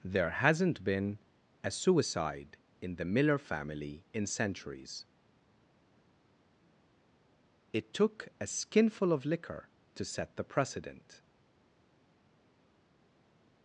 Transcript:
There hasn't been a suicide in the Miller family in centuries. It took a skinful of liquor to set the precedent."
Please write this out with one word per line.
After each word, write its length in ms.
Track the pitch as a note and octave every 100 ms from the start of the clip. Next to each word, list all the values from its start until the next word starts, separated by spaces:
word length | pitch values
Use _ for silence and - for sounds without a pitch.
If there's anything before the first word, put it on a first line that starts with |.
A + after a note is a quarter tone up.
There 280 | F#2 F#2+ E2
hasn't 520 | - C3+ D#3+ F#3 -
been 360 | F#2+ G2 G2+ G2+ _ _ _ _
a 80 | G2+
suicide 840 | - - F3 - - D#2 C#2+ D2 - _ _
in 140 | F#2
the 100 | F2
Miller 320 | E2+ A2 D3 C#3+
family 680 | - E2 D2 D2+ D2 D2+ _
in 120 | A2+
centuries. 800 | G2+ - G#2+ F#2 D2+ C2 C2 - - _ _ _ _ _ _ _ _ _ _ _ _ _ _ _ _ _ _ _ _ _ _ _ _ _ _
It 240 | A2 -
took 360 | - G#3+ - - _
a 80 | G3+
skinful 640 | - - G#3+ A3 - F#3
of 120 | D3+
liquor 460 | C#3 E3 - - - _ _
to 100 | -
set 320 | G2+ - E2 -
the 60 |
precedent." 760 | - - C3+ G2 D2+ C2+ _ - _ _ _ _ _ _ _ _ _ _ _ _ _ _ _ _ _ _ _ _ _ _ _ _